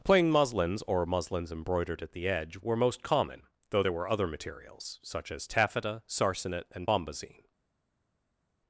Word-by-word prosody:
Plain 180 -4 +7
muslins, 115 - +3
or 90 -1 +2
muslins 85 0 -2
embroidered 85 +1 -2
at 80 - -10
the 90 +1 -4
edge, 85 -2 -2
were 115 +4 -1
most 125 +1 +2
common, - - +1 0.3
though 100 - +3
there 95 -2 +2
were 85 - -4
other 105 -5 +1
materials 75 - -10
such - - -7
as - - -7
taffeta, 110 +1 +1
sarsenet, 90 -2 -1
and 90 -1 -10
bombazine. 85 -8 -2
90 Hz, 150 wpm, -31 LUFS, 85-110 Hz, 0.3 s, Plain